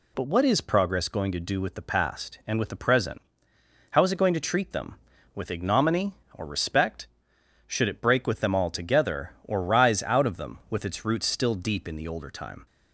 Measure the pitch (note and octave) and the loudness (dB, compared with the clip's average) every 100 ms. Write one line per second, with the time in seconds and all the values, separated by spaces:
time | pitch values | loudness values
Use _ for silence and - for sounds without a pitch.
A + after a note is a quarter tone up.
0 | _ - C3 G3+ C#4 G3+ - G#2 F2+ F#2 | _ -6 0 2 4 2 4 2 4 0
1 | - G#2 G2 F2 F2 G2 F#2+ - - F#2+ | 0 0 0 -2 -2 -2 -2 -6 -2 0
2 | D#2 - - - - A2 G#2+ G2+ - B2 | 0 -4 -14 -14 -6 -4 -4 -4 2 2
3 | E2+ - _ _ _ _ _ _ _ - | 2 -10 _ _ _ _ _ _ _ 2
4 | F3+ F#3 F#3+ E3+ - F#3 F#3+ D2+ G1+ - | 2 2 2 2 -2 -4 -4 -6 -8 -14
5 | _ _ _ - E2+ F2 F2+ A2 D#3 F3 | _ _ _ -10 -6 -4 2 4 4 0
6 | G3 - _ - D2+ C#2+ - C3+ G3+ - | -4 -8 _ -12 -8 -6 0 2 2 -4
7 | - _ _ _ _ _ _ - G#2+ F2+ | -20 _ _ _ _ _ _ -2 -2 2
8 | A#2 B2+ - A2 G#2 F#2+ F2 - E2+ C#3 | 2 2 2 0 2 2 0 -4 2 2
9 | A#2+ C#2+ F2 - - G2+ F2+ A2+ B2+ G2+ | 2 -4 -8 -14 -4 -4 2 4 6 2
10 | - B2 C3+ F2 C#2 - - G#2+ G2+ - | 0 2 2 -2 -10 -12 -6 -4 -4 -4
11 | A2 A2+ - - B2 G2+ G2+ G2 E2+ D#2 | -2 -2 -2 -2 -2 -2 -2 -4 -6 -8
12 | D#2+ E2 C#2 - G1+ - - _ _ | -8 -8 -10 -12 -12 -12 -20 _ _